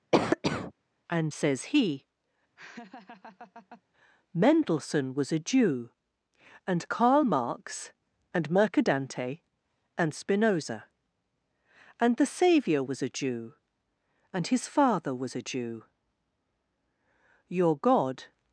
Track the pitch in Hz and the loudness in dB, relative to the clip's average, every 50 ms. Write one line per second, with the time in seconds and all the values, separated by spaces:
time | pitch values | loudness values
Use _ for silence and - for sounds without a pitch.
0 | _ _ - - - - - - - - - - - - _ _ _ _ _ _ | _ _ 0 0 2 0 -2 0 0 -4 -4 -4 -10 -12 _ _ _ _ _ _
1 | _ - 170 165 160 151 - - - 151 135 123 - - - 302 247 175 139 135 | _ -4 -2 -2 -2 -2 -4 -2 0 0 0 -2 -4 0 2 2 2 2 -2 -6
2 | _ _ _ _ _ _ _ _ _ _ _ _ - - - 240 233 190 - 240 | _ _ _ _ _ _ _ _ _ _ _ _ -20 -20 -18 -20 -18 -18 -20 -20
3 | 190 185 233 190 - 220 202 _ 240 _ _ 180 190 _ - _ _ _ _ _ | -20 -20 -20 -20 -20 -20 -20 _ -20 _ _ -20 _ _ -20 _ _ _ _ _
4 | _ _ _ _ _ _ - 165 196 262 311 330 294 - 170 143 - - - 151 | _ _ _ _ _ _ 0 4 6 6 6 6 4 2 0 -2 -2 -2 -2 -2
5 | 131 131 127 143 139 - 165 160 160 - - 262 240 185 139 123 117 117 _ _ | -2 -2 -2 -4 -2 0 -2 -4 -2 2 4 4 4 4 2 -2 -6 -12 _ _
6 | _ _ _ _ _ _ _ _ _ - - - _ - 185 170 - _ - - | _ _ _ _ _ _ _ _ _ -20 -20 -12 _ -2 -2 -2 -2 _ 0 2
7 | 233 247 269 294 311 233 165 135 117 123 - - _ - - - - - _ _ | 4 4 4 4 4 2 0 0 -2 -4 -8 -10 _ -16 -14 -14 -14 -16 _ _
8 | _ _ _ _ _ _ - 180 156 143 170 190 214 208 - 302 240 - 147 135 | _ _ _ _ _ _ -4 -4 -2 0 2 2 2 2 2 0 0 2 0 -2
9 | 135 131 - - 127 127 143 - _ _ _ _ _ _ _ _ _ _ _ - | -4 -8 -8 -10 -8 -8 -10 -12 _ _ _ _ _ _ _ _ _ _ _ -2
10 | 175 156 - - - - 196 202 220 226 196 160 - - 117 104 - _ _ _ | -2 -2 -2 -6 -4 -2 0 2 2 2 0 0 -4 -6 -12 -12 -14 _ _ _
11 | _ _ _ _ _ _ _ _ _ _ _ _ _ _ _ _ - - _ - | _ _ _ _ _ _ _ _ _ _ _ _ _ _ _ _ -20 -20 _ 0
12 | 233 240 233 - 294 - - - 370 359 339 302 - 190 156 139 131 123 135 - | 0 0 2 2 0 0 2 2 4 4 4 4 4 2 0 0 0 -2 -4 -4
13 | 143 120 - - 147 131 123 117 117 113 _ _ _ _ _ _ _ _ _ _ | -4 -6 -4 -4 -4 -4 -4 -6 -8 -12 _ _ _ _ _ _ _ _ _ _
14 | _ _ _ _ _ _ - 185 165 - 254 233 - - - 302 285 254 214 165 | _ _ _ _ _ _ -6 -6 -2 -2 -2 -2 -4 -2 2 2 4 4 2 0
15 | - 147 131 123 131 123 - 127 117 - - 131 120 117 113 110 - _ _ _ | -2 -4 -6 -4 -6 -6 -6 -8 -8 -6 -6 -6 -6 -6 -8 -10 -14 _ _ _
16 | _ _ _ _ _ _ _ _ _ _ _ _ _ _ _ _ _ _ _ _ | _ _ _ _ _ _ _ _ _ _ _ _ _ _ _ _ _ _ _ _
17 | _ _ _ _ _ _ _ _ _ _ 180 180 180 165 156 139 - 247 262 220 | _ _ _ _ _ _ _ _ _ _ -2 2 2 2 2 2 2 2 4 4
18 | 143 131 131 - - - _ _ _ _ | 2 0 -4 -8 -14 -20 _ _ _ _